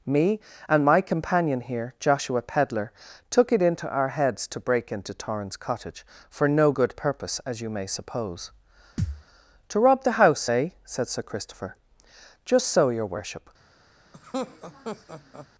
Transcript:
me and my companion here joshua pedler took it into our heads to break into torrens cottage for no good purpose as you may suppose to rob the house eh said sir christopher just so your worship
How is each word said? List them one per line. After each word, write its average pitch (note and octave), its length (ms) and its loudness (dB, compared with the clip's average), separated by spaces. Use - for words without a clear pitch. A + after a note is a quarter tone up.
me E3 340 2
and D3+ 180 4
my D#3+ 160 6
companion E3 580 0
here A#2+ 400 -6
joshua C3+ 420 0
pedler A#2 480 -2
took A#3+ 220 4
it G#3 100 2
into E3+ 280 0
our C3+ 200 0
heads C3 380 -2
to - 120 -10
break A#2+ 320 -2
into G2+ 220 -8
torrens G#2 440 -8
cottage - 480 -8
for - 180 0
no D3 240 4
good C3 260 0
purpose - 480 -4
as A#2 160 -6
you A2+ 80 -6
may G#2 160 -6
suppose G2 680 -8
to G#3 120 0
rob C4 240 4
the A#3+ 80 2
house G3 360 4
eh B2 240 0
said - 240 -4
sir - 160 -6
christopher - 540 -10
just B3 240 2
so D3 220 4
your A2+ 180 -2
worship F2+ 400 -10